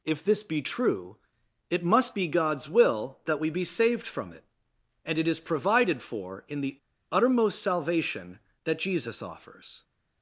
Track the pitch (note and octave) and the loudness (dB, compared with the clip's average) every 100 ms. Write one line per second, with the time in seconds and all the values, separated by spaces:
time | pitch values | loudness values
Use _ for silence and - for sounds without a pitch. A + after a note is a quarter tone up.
0 | - D3+ F#3+ G#3 - D#3 - - A#3+ G#2 | -4 -2 2 2 2 -4 -2 0 0 0
1 | F2+ - _ _ _ _ _ F3 E3+ A#3 | -6 -18 _ _ _ _ _ -2 4 4
2 | B3+ G#3 F3 E3 D#3 D3 C#3 G3 G#3 A2 | 4 -2 0 0 0 -2 2 4 4 4
3 | B2+ - - D3+ D#3 D#3+ F3 - A3+ A#3 | -6 -8 -4 -2 0 0 -2 2 2 0
4 | - - F#2+ D#2+ _ _ _ _ _ _ | -4 -8 -8 -12 _ _ _ _ _ _
5 | D#3 D#3+ D#3+ D#3+ - D#3 D#3 A#3 A3+ C3 | -4 0 0 -2 -2 -2 2 2 2 -2
6 | - A2+ F#2 F#2+ - D3 C#3 - _ _ | -4 -8 -6 -10 -8 -4 -4 -6 _ _
7 | _ F3 B3 B3 G#3+ - G3+ F3+ D3 E3+ | _ 2 4 4 2 2 0 0 0 0
8 | - G#2 F2+ F#2 _ _ D#3 D#3+ F#3+ F3 | -2 -6 -10 -18 _ _ -4 -2 0 -2
9 | B2 - G2 E2 - - - - _ _ | -2 -4 -8 -12 -18 -18 -16 -18 _ _
10 | _ _ | _ _